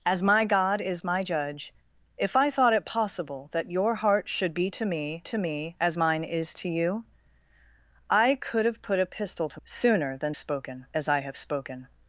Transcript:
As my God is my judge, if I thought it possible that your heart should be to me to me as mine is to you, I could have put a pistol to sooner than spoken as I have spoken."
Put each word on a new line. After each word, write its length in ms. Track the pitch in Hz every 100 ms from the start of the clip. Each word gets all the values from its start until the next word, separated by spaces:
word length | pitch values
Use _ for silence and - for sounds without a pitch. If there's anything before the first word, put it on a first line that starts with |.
As 200 | 180 185
my 220 | 196 214
God 360 | 214 196 190 202
is 220 | 196 175
my 180 | 180 185
judge, 500 | 185 160 147 147 - _ _ _ _ -
if 180 | 196
I 140 | 262 285
thought 240 | 277 247
it 140 | 220 -
possible 640 | 226 208 - 147 139 143
that 180 | 165 170
your 240 | 175 208
heart 340 | 214 214 202 -
should 240 | - 180
be 200 | 160 185
to 140 | -
me 380 | 214 165 147 165
to 140 | - 220
me 380 | 175 151 156 -
as 160 | 175 165
mine 300 | 165 160 160
is 280 | 165 165 -
to 140 | 180
you, 360 | 165 170 214 226 _ _ _ _ _ _ _ _ _ -
I 260 | 202 247 277
could 300 | - 226 220
have 160 | 226
put 180 | - 190
a 60 | 185
pistol 420 | - 208 - 156
to 140 | -
sooner 540 | - - 247 208 139 135
than 160 | 151 -
spoken 500 | - 139 135 127 131
as 140 | 160 151
I 140 | 143
have 160 | 139 -
spoken." 500 | - 143 131 127 131 _